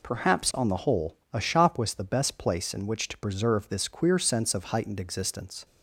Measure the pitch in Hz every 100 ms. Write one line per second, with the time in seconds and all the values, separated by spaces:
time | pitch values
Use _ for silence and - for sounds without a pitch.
0 | - 127 190 185 - - 120 92 - 104
1 | 80 _ _ 117 - 165 170 - 110 -
2 | 98 123 143 - 120 90 - - 101 110
3 | - - 104 95 113 107 - 101 - -
4 | 165 185 - 117 113 98 - 113 107 104
5 | 90 - 95 - 92 - - _